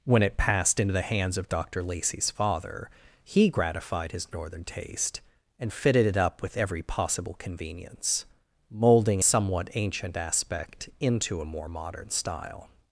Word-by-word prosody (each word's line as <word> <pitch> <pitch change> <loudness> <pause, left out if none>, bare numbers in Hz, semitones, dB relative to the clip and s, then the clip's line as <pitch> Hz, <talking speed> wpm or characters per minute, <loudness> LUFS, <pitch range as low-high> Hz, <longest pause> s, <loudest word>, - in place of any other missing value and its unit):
When 120 -4 +5
it 100 - +1
passed 95 0 +4
into 100 -3 +2
the 95 -1 +1
hands 95 -4 -1
of 95 0 -5
Doctor 85 +2 -4
Lacey's 90 -2 0
father, - - -3 0.3
he 210 +2 +5
gratified 85 - -3
his - - -7
Northern 85 - -10
taste, 95 +2 -4 0.4
and 115 -3 -5
fitted 125 -1 +4
it 100 -1 0
up 90 -3 +1
with - - -7
every - - -1
possible - - -3
convenience, 85 -1 -3 0.5
molding 110 -3 +6
somewhat 95 -2 +4
ancient 95 -5 -3
aspect 85 -1 -2
into 120 -5 0
a 80 - -9
more 75 0 -9
modern 80 0 -11
style. - - -4
95 Hz, 150 wpm, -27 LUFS, 85-110 Hz, 0.5 s, molding